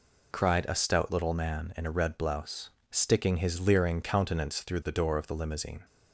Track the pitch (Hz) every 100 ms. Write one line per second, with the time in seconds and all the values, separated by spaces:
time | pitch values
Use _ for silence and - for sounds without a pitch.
0 | _ _ _ - 95 87 - 90 - 85
1 | - 87 82 82 80 78 80 - 82 82
2 | 80 - 80 73 - - - _ _ -
3 | - 110 95 87 90 85 92 95 87 85
4 | - 101 92 82 71 - - 90 - 80
5 | 80 76 - 80 78 76 - 80 - _
6 | _